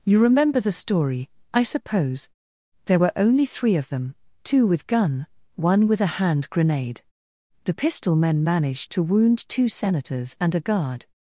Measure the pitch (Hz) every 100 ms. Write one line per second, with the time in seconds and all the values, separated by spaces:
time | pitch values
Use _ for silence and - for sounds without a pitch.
0 | - 214 233 254 302 269 202 180 - 185
1 | 139 127 131 - - 240 240 - - 202
2 | 135 131 - _ _ _ _ _ - 180
3 | 175 - 208 269 285 - 233 170 135 131
4 | 127 - - _ - 277 226 170 - 233
5 | 185 131 156 - - - 165 202 214 214
6 | 190 - 185 147 139 170 160 147 123 117
7 | _ _ _ _ _ _ - - 320 -
8 | 185 160 165 156 156 175 143 131 - -
9 | 165 208 226 233 - - 247 - 202 165
10 | - 131 127 - 170 170 160 208 139 123
11 | - _